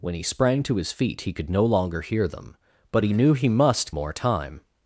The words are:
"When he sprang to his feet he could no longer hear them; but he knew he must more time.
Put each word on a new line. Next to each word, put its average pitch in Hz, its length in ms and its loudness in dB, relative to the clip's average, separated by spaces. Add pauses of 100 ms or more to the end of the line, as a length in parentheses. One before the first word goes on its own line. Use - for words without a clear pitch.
"When 87 140 -6
he 82 80 -8
sprang 131 400 0
to 127 120 0
his 87 160 -2
feet - 300 -4
he - 120 -6
could 78 160 -6
no 95 140 2
longer 92 380 0
hear 110 260 -2
them; - 300 -12 (340)
but 113 120 4
he 104 100 2
knew 131 200 6
he 131 140 2
must 123 460 2
more 76 240 -6
time. 76 480 -4 (240)